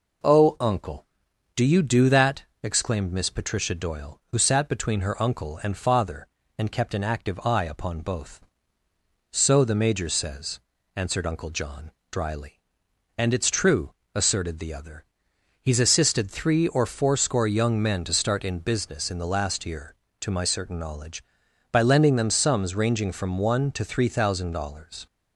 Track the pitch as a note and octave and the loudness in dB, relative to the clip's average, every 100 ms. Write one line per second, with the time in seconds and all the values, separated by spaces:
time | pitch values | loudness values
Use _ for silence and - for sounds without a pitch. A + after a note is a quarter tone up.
0 | _ _ C#3+ D3+ D#3 - A#2+ F#2+ - D#2+ | _ _ 4 8 6 4 0 0 -6 -12
1 | _ _ _ _ _ - B2+ F3+ D3 A#2+ | _ _ _ _ _ 0 4 4 4 4
2 | C3 C3+ C3+ C#3 _ _ A2+ - - G#2+ | 6 6 4 0 _ _ -4 -4 0 -2
3 | F#2+ F#2 F2+ - - G#2 - F2 F2 D2 | 0 -2 -4 -6 -4 -4 -4 -4 -6 -6
4 | C#2+ - _ A2+ - C3+ D3 - - G#2+ | -12 -16 _ 0 2 2 0 -4 -2 -2
5 | F#2 - A#2 A#2+ D2+ D2+ G#2+ F#2+ - B2 | -2 0 -2 -2 -8 -6 -6 -2 2 2
6 | G2 D2+ - _ _ - G#2+ - A#2+ G#2 | 0 -8 -16 _ _ -6 -4 -2 -2 -2
7 | G2+ A#2+ - F2+ A#2+ A#2 E2+ - F#2 E2 | -2 -2 -4 -4 0 0 -2 -6 -6 -4
8 | D#2+ F2 C#2 - _ _ _ _ _ _ | -4 -6 -8 -20 _ _ _ _ _ _
9 | _ _ _ - - C#3 A#2+ G#2 A2+ F#2+ | _ _ _ -2 4 4 4 2 2 0
10 | E2 - E2 C#2 - - _ _ _ - | -2 -4 -4 -10 -10 -12 _ _ _ -6
11 | F#2 F#2+ E2+ D#2+ D#2+ D#2+ D2+ D2 D#2 _ | -4 -2 -4 -6 -8 -8 -8 -10 -16 _
12 | _ F#2 D#2 D2+ D2 _ _ _ _ _ | _ -6 -4 -6 -12 _ _ _ _ _
13 | _ - A#2+ B2 - - F#3+ B2 C#2+ _ | _ -2 0 2 0 2 2 2 -2 _
14 | _ G#2 - G#2+ F2 D#2+ E2 D2 D#2 D2+ | _ -2 0 0 -4 -6 -8 -10 -14 -20
15 | _ _ _ _ _ _ - A#2+ A#2+ - | _ _ _ _ _ _ 0 2 4 4
16 | D3+ - G2+ - D#3+ D#3+ E3 B2+ A2+ - | 4 2 -4 -4 0 2 2 0 -2 0
17 | C#3 C#3 - B2+ A2 G#2 A#2 A2 G#2+ F#2+ | 0 2 0 0 2 2 2 2 0 0
18 | E2 E2+ - G2+ G2 F2+ G2 A2+ - D2+ | -2 -2 0 -2 -2 -4 -2 -2 -4 -8
19 | - F2 E2+ G2 G2 - F2 D#2+ - _ | -6 -4 -2 0 -2 -4 -6 -10 -12 _
20 | _ _ - F2+ F2+ - F#2 F2 D#2+ D2 | _ _ -4 -2 -2 -2 -6 -8 -8 -10
21 | D#2 - _ _ _ _ _ A#2+ A#2 C#3+ | -12 -16 _ _ _ _ _ 2 6 6
22 | D3+ B2+ A2+ - D#3 A#2 F#2 F#2+ A2 A2+ | 6 4 2 2 2 0 -2 0 0 0
23 | G2 - F#2+ F#2 G#2+ A#2+ C#3 - C#3 - | -2 -4 -4 0 0 2 0 -4 -4 0
24 | B2 B2 G#2 F#2 F2+ E2 D2 D2 - - | 0 2 0 0 -4 -4 -6 -10 -18 -18
25 | - _ _ | -20 _ _